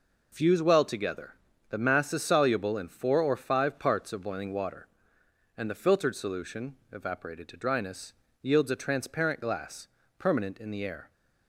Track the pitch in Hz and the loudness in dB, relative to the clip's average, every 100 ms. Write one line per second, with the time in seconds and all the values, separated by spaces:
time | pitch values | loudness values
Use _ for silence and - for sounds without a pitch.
0 | _ _ _ - 160 180 160 160 143 113 | _ _ _ 2 4 6 6 6 4 -2
1 | 98 80 73 _ _ _ _ 107 123 139 | -4 -6 -14 _ _ _ _ -2 2 2
2 | 143 156 - 160 139 107 104 107 87 - | 2 -6 2 4 4 2 0 -4 -6 -6
3 | 127 147 156 123 - 131 143 - 143 104 | 0 2 2 -2 0 0 0 0 0 0
4 | - 107 98 95 98 98 95 - - _ | -2 -8 -6 -6 -4 -4 -4 -8 -20 _
5 | _ _ _ _ _ - 110 104 170 196 | _ _ _ _ _ -8 -6 0 4 4
6 | 135 104 101 92 87 110 127 139 _ 107 | 2 -2 -4 -4 -6 -10 -10 -14 _ -10
7 | 92 90 85 82 85 87 123 131 95 92 | -8 -8 -10 -12 -14 -6 -2 -2 -4 -12
8 | - _ _ _ 127 147 131 127 - 139 | -18 _ _ _ 2 4 4 -2 -2 -4
9 | - 160 160 147 117 92 73 - - _ | -4 -2 -2 -2 -4 -4 -6 -16 -20 _
10 | _ _ 185 139 98 95 107 104 98 78 | _ _ 0 0 -2 -8 -8 -6 -6 -8
11 | - _ _ _ | -16 _ _ _